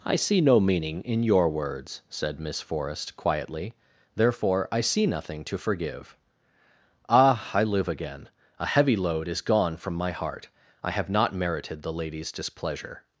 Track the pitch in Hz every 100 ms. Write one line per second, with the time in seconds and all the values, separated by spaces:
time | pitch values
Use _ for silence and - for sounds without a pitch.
0 | - - - 202 147 120 95 90 78 82
1 | - 113 113 95 85 76 71 67 67 -
2 | _ - 76 71 78 73 - 80 71 76
3 | - - - 76 69 78 98 - _ _
4 | _ - 117 113 101 92 95 113 120 214
5 | 208 82 - 78 78 95 - 95 78 64
6 | - _ _ _ _ _ _ _ _ _
7 | - 120 135 117 - 98 110 101 90 76
8 | 76 71 - _ _ _ 87 143 143 104
9 | 87 80 82 85 - 110 87 82 - 85
10 | 90 85 78 69 - _ _ _ - 98
11 | 92 104 110 92 90 78 - 78 82 82
12 | 80 78 78 - 76 - 82 73 73 71
13 | _ _